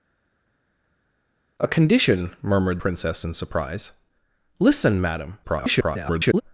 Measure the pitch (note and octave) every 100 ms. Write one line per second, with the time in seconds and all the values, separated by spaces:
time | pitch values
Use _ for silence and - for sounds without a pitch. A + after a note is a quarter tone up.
0 | _ _ _ _ _ _ _ _ _ _
1 | _ _ _ _ _ _ C#3+ - D#3 B3
2 | - F#2 F2 - G2+ G2 F#2 F2 F#2+ F2
3 | E2 D#2+ E2+ E2 - E2+ C2+ F#2 - _
4 | _ _ _ _ _ _ A3+ C#4+ - G2
5 | F2+ D#2+ D2+ F#2+ - D#2 - - E2 D2+
6 | E2+ E2 - G3+ -